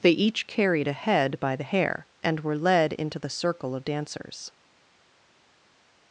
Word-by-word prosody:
They 175 - +9
each 210 +7 +2
carried 180 -10 +2
a 145 - 0
head 140 -3 +1
by 135 -1 -1
the 150 - -7
hair 175 +2 0 0.2
and 160 -2 +1
were 155 -1 -2
led 165 -1 +4
into 155 +1 -5
the 145 - -7
circle 150 -4 -3
of 130 0 -8
dancers. 150 0 -7
155 Hz, 155 wpm, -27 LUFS, 145-175 Hz, 0.2 s, They